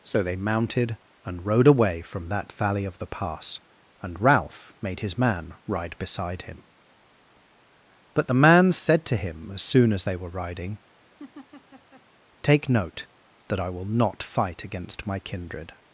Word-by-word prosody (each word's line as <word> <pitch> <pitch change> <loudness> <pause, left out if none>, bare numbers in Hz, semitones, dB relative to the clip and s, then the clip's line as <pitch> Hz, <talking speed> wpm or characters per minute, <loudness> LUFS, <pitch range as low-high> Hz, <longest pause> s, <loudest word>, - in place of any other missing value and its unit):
So 105 - -1
they 90 0 -4
mounted 110 +3 -1 0.3
and 90 0 -10
rode 115 +6 +4
away 115 -12 +5
from 85 0 -10
that 100 +2 -5
valley 100 -1 -2
of 90 -3 -9
the - - -10
pass, - - -3 0.4
and 85 -3 -11
Ralph - - +2
made 95 -1 -7
his 100 -6 -4
man 115 -10 -1
ride - - -5
beside 90 +1 -1
him. - - -17 1.5
But - - +1
the 130 - -1
man 170 +7 +8
said 160 -1 +5
to 125 - +3
him, 80 -4 -9
as 100 - -1
soon 120 -4 +5
as 95 -3 0
they 95 -3 -3
were 90 -1 -11
riding: 90 +2 -9 1.6
"Take 145 0 +3
note 105 -9 -1 0.4
that - - -3
I 90 - -4
will 90 +1 -9
not 110 -2 0
fight - - -3
against - - -8
my 95 0 -4
kindred." 90 -3 -11
100 Hz, 160 wpm, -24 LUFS, 90-120 Hz, 1.6 s, man